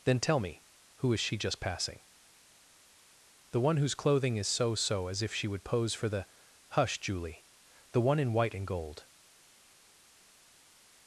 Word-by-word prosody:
"Then 130 -2 +5
tell 150 +5 +3
me, 90 - -7 0.3
who 125 -3 +2
is 110 - 0
she 115 - 0
just 100 - -2
passing?" - - -3 1.5
"The 120 - +1
one 150 +6 +4
whose 140 -3 +2
clothing 135 -5 +3
is 100 -2 -1
so 115 0 +2
so 100 -3 +1
as 95 +3 -2
if 110 -1 -3
she 105 - -1
would 100 -3 -6
pose 115 -2 0
for 115 - -2
the" 100 -3 -3 0.4
"Hush, - - +2
Julie. 85 -6 -6 0.5
The 125 - +4
one 140 +5 +4
in 125 -6 +1
white 115 -1 +2
and 95 +1 -6
gold." 85 -6 -7
115 Hz, 165 wpm, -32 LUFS, 100-125 Hz, 1.5 s, Then